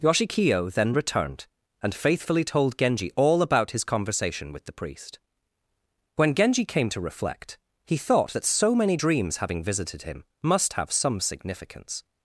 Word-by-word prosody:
Yoshikiyo 160 Hz, -, +2 dB
then 110 Hz, +4 st, +1 dB
returned 85 Hz, -, -2 dB, 0.4 s
and 100 Hz, -2 st, -2 dB
faithfully 165 Hz, +2 st, +1 dB
told 140 Hz, -5 st, 0 dB
Genji 120 Hz, -8 st, 0 dB
all 155 Hz, +6 st, +4 dB
about 175 Hz, -, +2 dB
his 115 Hz, -, -1 dB
conversation 100 Hz, -9 st, -3 dB
with 75 Hz, -, -15 dB
the -, -, -13 dB
priest. -, -, -12 dB, 1.0 s
When 155 Hz, -2 st, +3 dB
Genji 240 Hz, +3 st, +3 dB
came 120 Hz, -, -1 dB
to 95 Hz, -, -5 dB
reflect, 85 Hz, -2 st, -8 dB, 0.3 s
he 165 Hz, -, -1 dB
thought 225 Hz, -, +1 dB
that -, -, -5 dB
so 215 Hz, +2 st, +4 dB
many 210 Hz, -6 st, +2 dB
dreams 150 Hz, -, 0 dB
having 90 Hz, -5 st, -5 dB
visited 100 Hz, -1 st, -5 dB
him -, -, -12 dB, 0.2 s
must -, -, +2 dB
have -, -, -5 dB
some -, -, +1 dB
significance. -, -, -6 dB
135 Hz, 155 wpm, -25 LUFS, 100-165 Hz, 1.0 s, all